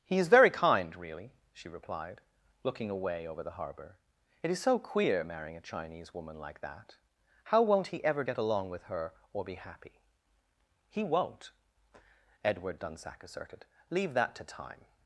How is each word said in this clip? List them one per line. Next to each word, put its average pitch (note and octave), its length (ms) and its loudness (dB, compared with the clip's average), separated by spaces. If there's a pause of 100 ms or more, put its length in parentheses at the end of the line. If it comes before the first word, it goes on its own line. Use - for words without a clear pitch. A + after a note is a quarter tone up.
"He F#3 140 2
is F3+ 80 4
very A#3 220 12
kind, G2 460 4
really," F2 380 -10 (180)
she - 160 -16
replied, E2+ 540 -8 (420)
looking A#2+ 260 -4
away F2+ 380 -4
over D#2+ 160 -8
the E2+ 80 -8
harbor. D2 460 -10 (460)
"It E3 80 -2
is F3+ 100 -4
so B3+ 160 2
queer B2 460 0
marrying D#2+ 340 -10
a E2+ 40 -14
Chinese E2 520 -12
woman D#2+ 240 -12
like D2 240 -14
that. D2 360 -14 (480)
How A3+ 160 4
won't G3+ 260 4
he - 160 -8
ever C#3+ 200 2
get B2+ 160 -2
along G#2+ 320 0
with F2+ 140 -10
her E2 300 -6 (180)
or G2 140 -6
be F#2 100 -10
happy?" - 460 -18 (880)
"He G#3+ 140 -4
won't," D#3 480 -2 (920)
Edward F2+ 360 -2
Dunsack D#2+ 440 -12
asserted. - 420 -14 (240)
"Leave E3+ 260 -2
that B2 200 0
to - 80 -12
time." - 440 -16 (180)